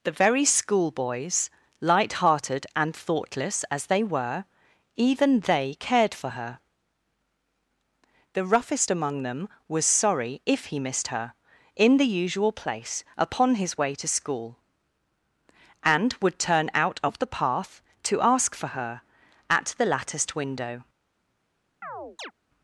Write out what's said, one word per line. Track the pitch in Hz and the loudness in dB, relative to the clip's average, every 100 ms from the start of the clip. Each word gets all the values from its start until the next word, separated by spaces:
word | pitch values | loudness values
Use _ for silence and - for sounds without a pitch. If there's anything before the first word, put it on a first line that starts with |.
The | - 156 | -6 4
very | 196 262 | 4 4
schoolboys, | 285 - - 202 165 143 123 123 156 - - _ _ _ | 2 2 2 2 2 -2 -4 -4 -4 -4 -4 _ _ _
light | 156 175 214 | 2 4 2
hearted | - 175 151 - 135 - | 4 4 4 0 -6 -4
and | 156 156 | -2 -2
thoughtless | - - 156 - - 151 - - | -2 -2 -2 -2 -4 -4 -4 -4
as | 143 | -6
they | - 190 | 0 0
were, | 220 147 123 151 - _ _ _ _ | 2 -2 -2 -6 -8 _ _ _ _
even | - 247 269 277 254 | 0 0 4 4 4
they | 185 156 135 143 | 4 2 0 -6
cared | - 247 214 | 0 4 4
for | - 131 | 0 -8
her. | 123 117 123 _ _ _ _ _ _ _ _ _ _ _ _ _ _ _ _ _ | -8 -10 -12 _ _ _ _ _ _ _ _ _ _ _ _ _ _ _ _ _
The | 190 | -4
roughest | 185 226 - 285 - | 2 2 2 -2 0
among | 180 147 143 | 0 0 -2
them | 127 127 196 _ _ | -4 -6 -10 _ _
was | 160 151 - | -2 2 2
sorry | 214 160 120 135 - | 2 0 -2 -4 -2
if | 269 - | -2 -2
he | 147 | -6
missed | 131 131 - | -4 -6 -6
her | 120 117 _ _ _ _ - | -6 -8 _ _ _ _ 2
in | 220 269 | 6 6
the | 269 | 4
usual | 185 180 196 214 | 2 -2 0 -2
place | - 143 110 120 - - - | -2 -8 -8 -8 -12 -12 -4
upon | - - 254 226 | -4 2 2 2
his | 180 - | -2 -2
way | 139 143 | -4 -2
to | 156 | -4
school, | - - 127 113 120 _ _ _ _ _ _ _ _ _ _ _ _ | -4 -4 -6 -6 -16 _ _ _ _ _ _ _ _ _ _ _ _
and | 160 156 240 - | 2 2 2 0
would | 185 - | -2 -2
turn | - 165 156 | 0 0 2
out | 151 170 - | 0 -2 -2
of | 147 - | -6 -4
the | 247 | -8
path | - 143 135 190 - _ _ | -2 -2 -2 -6 -18 _ _
to | - 190 | -4 0
ask | 226 254 - - | 2 2 0 -6
for | 143 | -8
her | 135 117 120 _ _ _ _ _ | -6 -8 -10 _ _ _ _ _
at | 165 165 - | -2 -2 -2
the | 220 | 0
latticed | 135 - 147 - | 0 -4 -8 -6
window. | 156 139 131 120 123 - _ _ _ _ _ _ _ _ _ 698 403 320 - 339 _ _ _ | -4 -6 -6 -8 -10 -16 _ _ _ _ _ _ _ _ _ -14 -12 -14 -16 -18 _ _ _